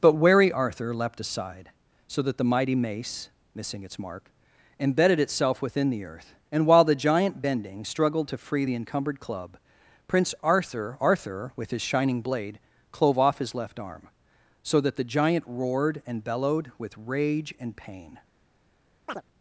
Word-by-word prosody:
But 165 -2 +9
wary 185 +4 +7
Arthur 125 -4 -3
leapt 115 0 -5
aside, 95 -4 -7 0.4
so - - -2
that 135 -1 -3
the - - -2
mighty 125 +2 +2
mace, 115 -2 -4 0.2
missing 100 - -8
its 95 - -14
mark, - - -12 0.5
embedded 160 +6 +4
itself 140 -2 +1
within 140 +1 -1
the 110 -5 -5
earth, 80 -2 -17 0.2
and 155 +1 +2
while 165 +1 +10
the 155 -2 +3
giant 160 +7 +1
bending, 110 -7 -4
struggled 155 +4 0
to - - -7
free 140 -2 -3
the 130 -2 -2
encumbered 140 +5 -5
club, 90 -1 -10 0.5
Prince 185 -1 +2
Arthur 140 - 0
arthur 125 - 0
with 115 - -9
his 120 -3 -4
shining 130 -2 0
blade, 110 -4 -5 0.3
clove 145 -4 +3
off 135 +2 +4
his 125 -4 -5
left 115 -4 -8
arm, - - -13 0.5
so 150 -1 +3
that 140 -2 -2
the 130 - -1
Giant 150 +6 +1
roared 130 +5 -2
and 115 -3 -8
bellowed 135 +4 -2
with 110 -3 -11
rage 145 +6 -3
and 115 -4 -10
pain. 95 -6 -17
130 Hz, 160 wpm, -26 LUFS, 115-150 Hz, 0.5 s, while